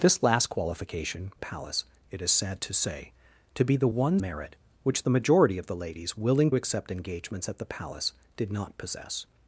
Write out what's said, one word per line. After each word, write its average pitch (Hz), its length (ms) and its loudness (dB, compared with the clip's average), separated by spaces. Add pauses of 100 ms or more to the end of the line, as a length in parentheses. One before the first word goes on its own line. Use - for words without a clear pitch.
This - 220 6
last 117 240 4
qualification 85 880 -6
palace, - 480 -8 (280)
it 92 80 -8
is 87 100 0
sad 95 300 0
to - 120 -6
say, - 380 -4 (440)
to 127 100 4
be 131 100 4
the 131 140 4
one 131 320 2
merit 85 400 -4 (260)
which - 200 0
the - 80 2
majority 127 480 6
of 87 80 -8
the 95 100 -6
ladies 85 400 -8
willing 135 380 4
accept - 380 -2
engagements 90 560 -6
at 104 100 -8
the 113 60 -6
palace - 480 -6 (240)
did 104 160 -2
not 101 260 -4
possess. - 480 -10 (200)